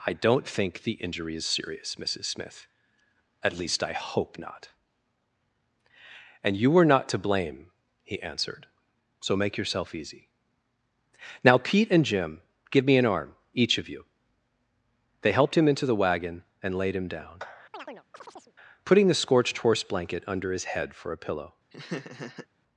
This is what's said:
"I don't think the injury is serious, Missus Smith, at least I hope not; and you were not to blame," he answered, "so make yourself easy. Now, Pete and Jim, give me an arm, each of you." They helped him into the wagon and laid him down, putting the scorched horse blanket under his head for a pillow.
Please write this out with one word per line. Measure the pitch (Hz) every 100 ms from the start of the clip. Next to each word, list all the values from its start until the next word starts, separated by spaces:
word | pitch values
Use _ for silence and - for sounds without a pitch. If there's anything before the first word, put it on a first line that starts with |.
"I | -
don't | 87 113 131 135
think | - 98 -
the | -
injury | 110 92 85 80
is | 80
serious, | - - - 80 - -
Missus | - - -
Smith, | - - - - _ _ _ _ _ _ _
at | 101 87
least | 85 -
I | 82
hope | 82 - - 82 -
not; | 80 - - _ _ _ _ _ _ _ _ _ _ _ _ _ - - - _
and | 104 98
you | 123
were | 175 165
not | 135 -
to | 110
blame," | 101 98 82 67 73 _ _ _
he | - 101
answered, | 87 71 - - - _ _ _ _ _
"so | - 98
make | 101 -
yourself | 98 98 85
easy. | 82 73 - _ _ _ _ _ _ _ _ _ _ - -
Now, | 123 127
Pete | - 196 220
and | 175
Jim, | 123 101 80 78 _ _ _
give | 135
me | 131 131
an |
arm, | 120 90 69 _ _
each | - 117 -
of | 85
you." | 69 - _ _ _ _ _ _ _ _ _ _ _
They | 107
helped | 104 147
him | 175 151
into | 135
the | 135 107
wagon | 95 87 87 85 _ _
and | 98 92
laid | 95
him | 95 90
down, | 82 78 87 - - - 370 302 208 _ - - - _ _ - _
putting | - 190 196
the |
scorched | 151 - 127 120 -
horse | 117 107
blanket | - 98 85 87 -
under | 95 92
his | 92
head | - 87 71
for | - 87
a | 82
pillow. | - 78 73 _ _ - - 143 - 127 117 - - _ _